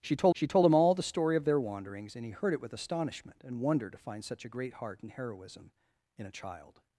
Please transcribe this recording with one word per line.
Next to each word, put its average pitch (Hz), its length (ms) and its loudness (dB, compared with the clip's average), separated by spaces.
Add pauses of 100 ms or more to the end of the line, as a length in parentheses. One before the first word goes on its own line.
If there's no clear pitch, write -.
She - 120 0
told 175 200 4
she 151 120 0
told 175 200 6
him 160 80 8
all 170 200 6
the 185 100 -2
story 160 320 0
of 151 80 2
their 147 160 4
wanderings, 101 560 -8
and 117 80 -10
he 113 80 -8
heard 180 220 0
it 131 80 -2
with 117 100 -10
astonishment - 720 -6
and 123 160 -8
wonder 131 300 2
to - 80 -16
find 107 260 -10
such - 220 -10
a 117 40 -10
great 123 260 -8
heart 104 260 -10
and 110 100 -14
heroism 95 600 -12 (460)
in 104 100 -10
a 98 40 -12
child. 87 500 -14 (160)